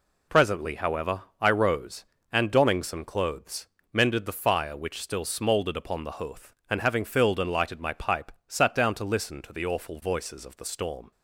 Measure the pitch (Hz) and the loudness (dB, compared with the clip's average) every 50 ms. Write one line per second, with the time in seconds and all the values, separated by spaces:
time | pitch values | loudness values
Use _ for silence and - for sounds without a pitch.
0 | _ _ _ _ _ _ - 160 139 101 101 80 76 80 73 - 92 85 80 80 | _ _ _ _ _ _ 6 6 6 6 2 -2 -2 -6 -6 -2 -2 0 0 0
1 | 80 90 95 95 - _ _ _ 110 107 107 104 110 98 82 71 62 60 - - | 0 -2 -2 -4 -6 _ _ _ 4 4 6 6 4 4 4 2 -2 -10 -14 -16
2 | - _ _ _ _ _ - 117 117 107 101 131 143 123 95 90 82 - - 82 | -18 _ _ _ _ _ 0 0 0 4 6 6 6 6 4 2 -2 -4 -8 -10
3 | 80 - - 104 92 85 73 67 - - - - - _ _ _ _ _ - 110 | -10 -6 -2 0 0 0 -2 -6 -12 -12 -12 -12 -12 _ _ _ _ _ 2 2
4 | 120 123 113 113 101 98 - - - 117 95 82 76 73 73 71 80 85 - - | 4 4 2 0 -4 -4 -10 0 2 2 2 2 0 -4 -8 -8 -8 -8 -8 -8
5 | - - 104 92 82 - - - 110 113 110 104 95 90 82 82 - - 92 82 | -8 -6 -6 -6 -4 -6 -6 -2 2 2 2 2 2 -2 -4 -6 -6 -4 -6 -6
6 | 78 73 - - 87 71 - - - - _ _ _ _ 104 98 107 123 117 113 | -4 -8 -8 -8 -10 -10 -10 -14 -20 -20 _ _ _ _ -4 0 0 0 0 0
7 | 104 - - 131 123 107 95 90 92 87 87 85 85 - 90 80 82 80 76 _ | -4 0 2 4 4 4 4 0 -2 0 0 0 0 -2 -4 -8 -8 -8 -8 _
8 | - - 92 78 - - - _ _ _ - - 139 120 - 131 120 113 101 - | -2 -2 -2 -2 -2 -12 -20 _ _ _ 2 2 2 4 4 2 2 2 2 -2
9 | 107 98 110 101 - - 76 69 - - - 80 85 90 87 85 - - 82 76 | -2 -2 -2 -2 -2 -6 -12 -14 -14 -12 -8 -4 -2 -2 -2 -2 -4 -8 -12 -6
10 | - 92 90 80 - - - - 67 65 - _ - - - - 92 85 71 64 | -2 -2 -2 -2 -4 -8 -14 -14 -16 -18 -16 _ -10 -10 -6 -6 -6 -6 -6 -8
11 | 58 - _ _ | -14 -20 _ _